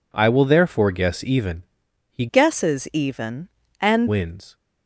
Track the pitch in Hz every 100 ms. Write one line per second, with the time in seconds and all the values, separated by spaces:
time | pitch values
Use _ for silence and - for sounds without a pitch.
0 | _ 104 110 127 135 156 180 - 101 95
1 | 90 - - 131 95 87 _ _ _ _
2 | _ - 117 254 311 - 175 139 - 156
3 | 139 127 113 123 175 _ _ _ 202 226
4 | 233 104 85 87 - _ _ _